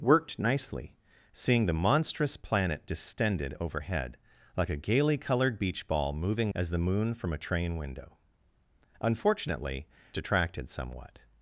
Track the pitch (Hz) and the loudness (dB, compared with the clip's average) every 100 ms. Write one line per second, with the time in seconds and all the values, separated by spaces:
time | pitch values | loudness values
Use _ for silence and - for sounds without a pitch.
0 | 117 156 160 - 107 135 - 64 73 _ | 6 4 4 -2 0 0 -2 -8 -10 _
1 | _ _ _ - - 120 101 80 92 143 | _ _ _ -4 2 4 4 4 4 4
2 | 156 - 147 - - 104 92 76 - 80 | 2 -2 -2 -2 -2 0 2 -2 -4 -4
3 | - - 110 90 67 - 85 76 73 85 | -4 0 0 2 -2 -4 -4 -4 -2 -4
4 | 62 - _ - - - 87 76 87 120 | -4 -10 _ -20 -8 -2 0 0 0 2
5 | 151 147 - 127 131 110 95 - - 76 | 4 0 0 2 2 2 -2 -2 -2 0
6 | 71 73 90 110 110 92 85 85 87 98 | 0 0 0 0 0 0 0 2 2 2
7 | 113 117 90 78 - 87 85 82 71 67 | 0 -2 -4 -4 -2 -2 0 -4 -6 -10
8 | 64 _ _ _ _ _ _ _ _ - | -14 _ _ _ _ _ _ _ _ -4
9 | 117 113 208 208 - 76 69 67 - _ | -2 2 2 0 -2 -4 -4 -6 -8 _
10 | - - - 95 82 - 64 - 62 64 | -8 -8 0 2 2 -4 -8 -8 -8 -10
11 | - - _ _ | -16 -20 _ _